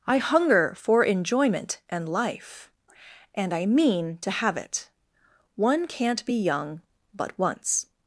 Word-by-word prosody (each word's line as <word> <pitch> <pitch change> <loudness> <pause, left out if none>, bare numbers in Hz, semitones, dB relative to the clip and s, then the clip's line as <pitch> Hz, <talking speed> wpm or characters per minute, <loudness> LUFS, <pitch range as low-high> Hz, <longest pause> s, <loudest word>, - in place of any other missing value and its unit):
I 250 +2 +4
hunger 320 +2 +4
for 230 +2 +4
enjoyment 210 +6 0
and 170 -2 -5
life, 190 +8 -5 0.6
and 190 -4 -3
I 170 +1 -2
mean 195 - +2
to 195 - -3
have - - 0
it. - - -6 0.7
One 275 - +1
can't 240 -6 -2
be 245 - -2
young 155 -7 -2 0.3
but - - -7
once. - - 0
215 Hz, 135 wpm, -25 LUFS, 175-255 Hz, 0.7 s, I